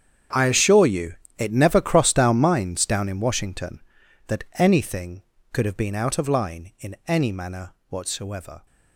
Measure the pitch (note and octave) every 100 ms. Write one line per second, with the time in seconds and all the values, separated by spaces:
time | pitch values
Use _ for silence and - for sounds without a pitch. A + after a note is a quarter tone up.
0 | _ _ _ C3 B2+ B2+ - G#3 D#3+ F#2
1 | E2+ - _ - A2+ A#2 D#3+ G3 - E3+
2 | - - A#2+ A#2 D#3 D#3+ F#2 F2 - G2+
3 | G2 F#2+ A#2 A2+ G2+ F2 F2 E2 _ _
4 | _ _ - G#2+ - - F3+ F3 - F#2+
5 | F2 F2+ _ _ _ - G#2 F#2+ G#2 G#2
6 | B2 - C#3 C3+ F#2+ E2 F2 _ G2+ -
7 | - E3 B2+ F#2+ F2+ F#2 F#2 _ _ F#2
8 | F2+ - G2+ G2 - D#2+ _ _ _